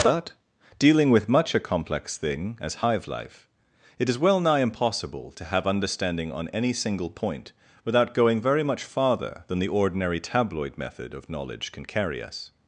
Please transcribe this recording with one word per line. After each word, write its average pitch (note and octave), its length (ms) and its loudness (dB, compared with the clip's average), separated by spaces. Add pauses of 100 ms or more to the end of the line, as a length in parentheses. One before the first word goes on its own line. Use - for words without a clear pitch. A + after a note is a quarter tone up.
But, D#3+ 280 2 (480)
dealing D3 320 6
with G#2 180 6
much D3+ 240 4
a A#2 60 2
complex D#2 580 -4
thing D#2+ 440 -4
as D#2 260 -4
hive A2+ 240 0
life, A#1+ 400 -10 (500)
it B2+ 120 0
is A#2+ 80 -2
well F#3 240 4
nigh D#3 180 4
impossible F#2+ 760 -2
to E2+ 100 -12
have F#2 200 0
understanding F#2 640 -2
on D#2+ 200 -6
any A#2+ 240 -2
single F#2+ 340 -2
point E2+ 460 -6 (320)
without A#2 280 2
going A2+ 280 4
very C#3 200 2
much C#3 220 -2
farther B2 600 -2
than F2+ 140 -2
the F#2+ 80 0
ordinary F#2 520 0
tabloid E2 580 -2
method B1 360 -10
of C2+ 160 -14
knowledge C2 400 -8
can - 160 -14
carry D#2 380 -4
us. - 260 -14 (180)